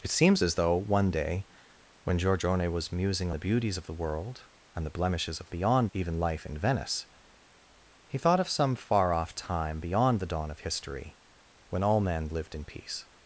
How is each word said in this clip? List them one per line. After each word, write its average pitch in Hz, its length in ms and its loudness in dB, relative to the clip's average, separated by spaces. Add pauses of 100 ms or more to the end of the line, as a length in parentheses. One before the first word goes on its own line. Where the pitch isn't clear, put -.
It - 100 -6
seems 185 300 6
as 87 140 2
though 85 200 4
one 98 360 4
day 80 340 -2 (580)
when 90 140 0
Giorgione 90 540 2
was 85 200 -4
musing 90 400 -2
the 78 80 -4
beauties 101 380 0
of 87 80 -10
the 80 80 -10
world, 82 520 -6 (300)
and 80 100 -4
the 73 40 -4
blemishes 85 500 -2
of - 120 -14
beyond, 107 460 0
even 85 280 -2
life 82 260 -2
in 76 120 -8
Venice, 101 480 -4 (1000)
he - 120 -8
thought 175 220 4
of 180 100 -2
some 135 260 2
far 95 380 4
off 82 200 -2
time 80 460 -4
beyond 101 420 2
the 92 80 -4
dawn 78 220 -4
of 76 120 -10
history - 560 -8 (520)
when 92 140 0
all 107 180 4
men 82 280 0
lived 80 260 -6
in 76 100 -8
peace. - 420 -12 (180)